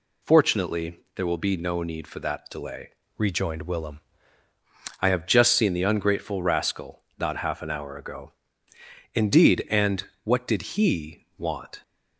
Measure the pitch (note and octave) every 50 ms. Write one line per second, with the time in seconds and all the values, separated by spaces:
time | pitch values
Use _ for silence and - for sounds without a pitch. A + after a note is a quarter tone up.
0 | _ _ _ _ _ - D#3 D#3+ - - - G#2+ F#2 E2+ E2 E2+ E2 E2 E2+ -
1 | _ _ _ - F#2 F2 F2 E2 F2+ G2 G2 E2+ E2+ F2+ F2 F2 E2+ E2 D#2+ D#2+
2 | D#2 - - D#2 D2 D2+ D2 C#2+ _ - - D#2+ D2 C#2 C2 C2 C#2 - _ _
3 | _ _ _ - G#2+ G2+ E2+ - G2 E2+ D#2+ D#2+ D#2+ E2+ F2+ E2+ D#2+ D2+ D2 D2
4 | _ _ _ _ _ _ _ _ _ _ _ _ _ _ _ _ - - - _
5 | - F#2+ F#2+ E2+ E2 - - A#2+ A#2+ - - - A2+ G2 F2 F2 F2+ G2+ G#2+ G#2
6 | F#2+ G2+ G2+ - - - G2+ F#2+ F2 F2+ D#2+ D#2 D2+ - - - D2 C2+ - _
7 | _ _ _ - F2+ D#2+ D2+ - - D#2+ D2+ - - D#2 D#2 D2+ D2 C#2+ C#2 C#2
8 | C2+ D2 C#2+ C#2 C#2+ - _ _ _ _ _ _ _ _ _ - - - - -
9 | _ _ _ A2 A2 G2+ G#2+ D#3+ F#3 B2+ F#2 E2 - - G#2+ G#2 G#2 G2+ G2 F#2
10 | - - _ _ _ G#2+ A#2+ B2+ - - A2+ F2+ - - - G#3 G#3+ F3+ G#2+ E2
11 | D2+ D#2 D#2+ - _ _ _ - E2+ E2 D#2 C2+ - - - - _ _ _ _
12 | _ _ _